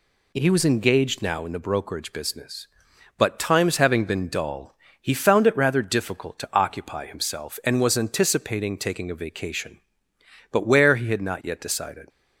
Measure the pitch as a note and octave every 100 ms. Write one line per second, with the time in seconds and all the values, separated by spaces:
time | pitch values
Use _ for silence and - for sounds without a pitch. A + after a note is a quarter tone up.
0 | _ _ _ C3+ D#3 F#3 D#3 A#2+ A#2+ C3+
1 | C3 - F#2+ E2 E2 F2 E2+ G2+ - E2+
2 | D2+ D#2 D2+ - - - - _ _ _
3 | - _ G2+ - - E3 F3 D#3+ C#3 A#2+
4 | G2+ G2 F2 G2 D2+ C#2 C#2 _ - _
5 | - C3 G3+ G3+ A3 C#3+ C3+ C3+ G2+ A#2
6 | - F#2+ F2 - - G2+ F#2+ - - D#2
7 | C#2 - - D#2 D2+ - B2 B2 B2 A#2+
8 | A2 - G3 D3 - G#2+ G2+ G2 G2 F#2
9 | F2+ E2+ E2 - F2 - - - _ _
10 | _ _ _ - _ A2+ G#2 C#3 D3 B2+
11 | A#2 G#2+ F#2+ F2+ E2 E2+ - - - -
12 | - _ _ _